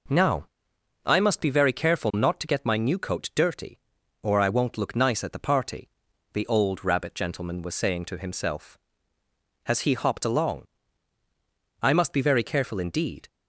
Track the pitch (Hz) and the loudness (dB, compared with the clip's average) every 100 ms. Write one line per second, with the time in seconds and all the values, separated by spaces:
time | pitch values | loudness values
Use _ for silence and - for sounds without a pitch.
0 | - 143 185 82 - _ _ _ _ _ | 0 2 2 0 -6 _ _ _ _ _
1 | - 160 208 - 156 139 139 - 160 170 | 0 2 2 2 0 4 2 2 0 2
2 | 110 101 131 - - 143 117 110 117 190 | 0 2 0 0 -4 -2 0 0 0 -2
3 | - 90 - - 175 - - - _ _ | -2 -4 -2 0 0 -2 -14 -16 _ _
4 | _ _ 107 101 98 113 123 - 101 117 | _ _ 0 2 4 2 0 -2 -4 0
5 | 131 113 95 - - 143 - - - _ | 0 0 -6 -6 0 0 -2 -10 -14 _
6 | _ _ _ 107 107 113 98 95 92 90 | _ _ _ -6 2 2 2 0 0 0
7 | 87 - 90 - 87 87 85 - 107 87 | -2 -4 -4 -4 -6 -4 -6 -2 -2 -2
8 | 87 85 92 - 92 76 - - _ _ | -4 -8 -8 -4 -4 -4 -10 -20 _ _
9 | _ _ _ _ _ _ - 120 151 127 | _ _ _ _ _ _ -2 0 0 2
10 | 139 - 113 123 160 71 - _ _ _ | 0 0 0 0 0 -4 -12 _ _ _
11 | _ _ _ _ _ _ _ _ 120 160 | _ _ _ _ _ _ _ _ 2 2
12 | 170 143 139 131 - 143 127 101 90 151 | 2 0 2 2 0 -2 -2 -2 -2 -2
13 | 151 - - _ | -4 -6 -16 _